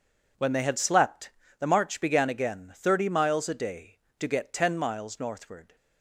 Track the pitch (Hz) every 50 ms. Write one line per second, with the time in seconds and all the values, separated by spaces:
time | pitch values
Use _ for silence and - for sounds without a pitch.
0 | _ _ _ _ _ _ _ _ 135 131 131 135 131 139 131 - - - 170 185
1 | 147 - - _ - - _ _ _ _ _ _ 143 147 170 202 196 185 - -
2 | - 156 147 147 135 131 123 113 131 117 104 95 92 92 - - - 180 190 185
3 | 202 196 180 160 151 151 151 156 151 - 156 123 127 104 90 82 78 - _ _
4 | _ _ _ _ - 143 139 131 - _ - - 170 175 170 165 156 120 110 107
5 | 107 110 - _ 131 117 110 101 - _ 95 82 80 _ _ _ _ _ _ _